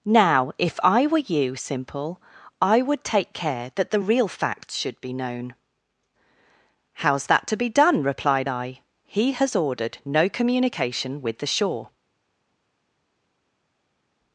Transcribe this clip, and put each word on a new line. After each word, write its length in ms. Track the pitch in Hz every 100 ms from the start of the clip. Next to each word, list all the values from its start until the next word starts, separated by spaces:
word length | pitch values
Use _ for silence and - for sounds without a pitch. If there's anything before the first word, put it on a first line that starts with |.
"Now, 460 | 208 220 180 139 131 -
if 220 | 175 -
I 220 | 185 214
were 140 | 294 320
you, 360 | 262 156 127
Simple, 640 | 131 - 131 131 143 147 - _ - - _
I 220 | 190 226
would 220 | 262 294
take 300 | - 214 -
care 380 | - 165 123 123
that 160 | - 185
the 80 | 208
real 320 | 190 240 202
facts 480 | - 135 107 - -
should 220 | 135 120
be 100 | 127
known." 420 | 127 127 120 123 123 _ _ _ _ _ _ _ _ _ _ _ _ _
"How's 320 | - 160 139 -
that 220 | 156 -
to 100 | 208
be 100 | 240
done," 360 | 247 311 247
replied 460 | 139 135 147 135 135
I; 340 | 123 123 131 _ _
"he 260 | _ 196 254
has 240 | 262 269
ordered 420 | 196 147 123 113 -
no 240 | 143 147 185
communication 960 | - 240 247 254 - 123 - 127 143
with 160 | 123 113
the 80 | 143
shore." 420 | - 196 120 117 _ _ _ _ _ _ _ _ _ _ _ _ _ _ _ _ _ _ _ _ _ _ _ _